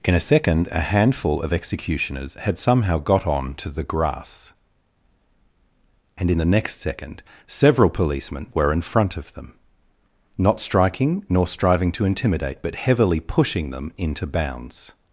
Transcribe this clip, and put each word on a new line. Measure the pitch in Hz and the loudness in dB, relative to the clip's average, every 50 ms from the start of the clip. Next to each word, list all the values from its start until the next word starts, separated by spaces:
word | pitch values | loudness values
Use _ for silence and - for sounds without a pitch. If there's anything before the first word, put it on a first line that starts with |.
| - | 2
In | - 90 | 2 2
a | 87 | 4
second | - - 147 156 - - 80 80 87 - | 4 4 4 4 4 4 2 2 0 0
a | - 82 | -2 -4
handful | 76 69 104 104 107 127 131 - - 80 76 - - | -2 0 2 4 4 4 2 0 0 -2 0 0 -2
of | 80 87 | -2 -2
executioners | 82 - - - - - - - 78 - - 71 67 67 - - | -2 -2 -4 -6 -6 -4 -4 -4 -4 -4 -6 -6 -8 -8 -10 -10
had | - - 107 90 | -6 -4 -4 0
somehow | - - 127 123 127 107 92 82 | 0 2 2 2 2 2 0 0
got | 78 73 - 98 90 - | -2 2 2 2 2 2
on | 87 73 69 67 65 69 | 0 -2 -2 -2 -6 -8
to | - - 78 | -8 -10 -8
the | 71 78 76 | -6 -6 -6
grass. | - - 80 80 76 - - - - - - - - _ _ _ _ _ _ _ _ _ _ _ _ _ _ _ _ _ _ _ _ _ _ _ _ _ _ _ _ _ _ _ _ _ | -4 -2 -2 -2 -2 -2 -6 -12 -14 -16 -16 -16 -20 _ _ _ _ _ _ _ _ _ _ _ _ _ _ _ _ _ _ _ _ _ _ _ _ _ _ _ _ _ _ _ _ _
And | - 92 87 | -2 0 2
in | 87 | 2
the | 82 80 | 2 4
next | 85 92 107 107 - - - | 4 2 2 0 -2 -10 -6
second | - 80 71 - 71 69 - - - - - - _ - | -6 -6 -6 -6 -12 -14 -14 -16 -18 -20 -20 -20 _ -8
several | - - 135 147 131 127 110 85 | 0 4 4 4 6 6 4 4
policemen | - - 92 73 71 69 - - - 69 73 - - | 4 2 0 0 0 -4 -4 -6 -8 -10 -10 -4 -2
were | 80 73 71 | 0 2 2
in | 78 85 | 2 0
front | 82 - - 117 107 92 - | -2 0 2 2 2 2 -2
of | - 76 - - | -8 -12 -12 -16
them, | - - - _ _ _ _ _ _ _ _ _ _ _ _ _ _ _ _ _ | -16 -18 -18 _ _ _ _ _ _ _ _ _ _ _ _ _ _ _ _ _
not | - 92 98 - - | 2 2 2 2 2
striking | - - - 98 92 95 - - 131 151 170 196 - - | -2 0 2 4 2 2 2 0 -2 -2 -2 -4 -2 0
nor | - 90 90 - | 2 2 2 0
striving | - - - 92 90 87 90 87 | 0 2 4 4 4 4 2 -2
to | 87 - 95 | 0 0 0
intimidate, | 95 98 - - 113 85 73 73 67 65 - | 0 0 0 0 0 0 0 -2 -6 -8 -6
but | - - - | -8 -10 -8
heavily | - - 131 127 113 113 92 85 80 | -4 0 0 2 4 4 2 2 0
pushing | - - - - 147 - - 98 78 69 | -2 0 0 2 2 2 0 -4 -4 -6
them | 65 65 69 - - | -8 -8 -10 -10 -8
into | - 90 78 73 - - | -6 -4 -4 -4 -4 -6
bounds. | 73 67 85 78 69 62 62 60 - - - - - _ _ _ _ | -4 -2 -2 -2 -2 -6 -10 -12 -14 -14 -16 -16 -18 _ _ _ _